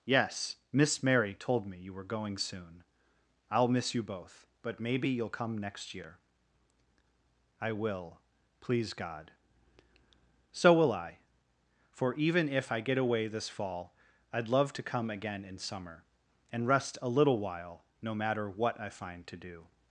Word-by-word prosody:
"Yes, - - +3
Miss 150 +2 +4
Mary 120 -7 +4
told 120 -3 -1
me 95 -2 -11
you 95 +2 -13
were 95 +1 -11
going 105 0 -5
soon. 90 -3 -6 0.7
I'll 125 0 +5
miss 125 0 +2
you 120 - 0
both, 100 -6 -12 0.2
but - - -6
maybe 125 +4 0
you'll 120 -4 -1
come 115 0 -5
next 100 -1 -7
year?" - - -13 1.4
"I 110 +1 -2
will, 95 -7 -5 0.4
please 120 -4 -1
God!" - - -10 1.2
"So 175 -1 +9
will 165 -2 +6
I; 85 0 -7 0.7
for 125 -1 -1
even 160 +1 +3
if 135 -1 -1
I 115 - +1
get 130 +4 0
away 120 -4 +2
this 110 0 -5
fall, 90 -3 -7 0.4
I'd 115 -1 -2
love 140 +3 +4
to - - -7
come 115 -3 -3
again 100 -1 -6
in 95 -1 -14
summer 90 -4 -8 0.5
and 120 0 -2
rest 135 0 +3
a 125 - -1
little 140 0 +6
while, 85 -4 -8 0.2
no 110 -1 -5
matter 105 -1 -1
what 115 +4 -1
I 105 -2 -7
find 90 -2 -12
to 90 - -12
do." 85 -1 -15
110 Hz, 160 wpm, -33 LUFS, 95-125 Hz, 1.4 s, So